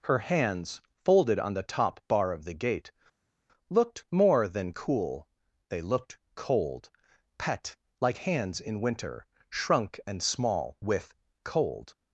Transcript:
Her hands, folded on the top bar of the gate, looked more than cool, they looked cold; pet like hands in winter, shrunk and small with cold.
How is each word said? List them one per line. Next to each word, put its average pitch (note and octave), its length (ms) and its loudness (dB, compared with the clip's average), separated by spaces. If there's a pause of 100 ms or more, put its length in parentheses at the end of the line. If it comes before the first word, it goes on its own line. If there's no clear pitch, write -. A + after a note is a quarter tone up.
Her C3+ 120 2
hands, A2 640 -2 (240)
folded D#3 320 6
on G2+ 160 -2
the F#2+ 80 -2
top G2 460 0
bar G2+ 240 2
of D#2+ 120 -6
the E2+ 120 -8
gate, A2 360 -4 (760)
looked A#3 400 0
more E3+ 380 4
than F#2 240 -4
cool, E2+ 560 -4 (400)
they F2 140 -4
looked A#2 360 -2 (180)
cold; D2+ 540 -2 (480)
pet - 380 -6 (240)
like B2 200 0
hands C3 460 -2
in G#2+ 200 -6
winter, G2+ 460 -4 (220)
shrunk - 600 0
and G2+ 120 -6
small F2+ 600 -2
with G2+ 340 -2 (300)
cold. D2 500 -4 (200)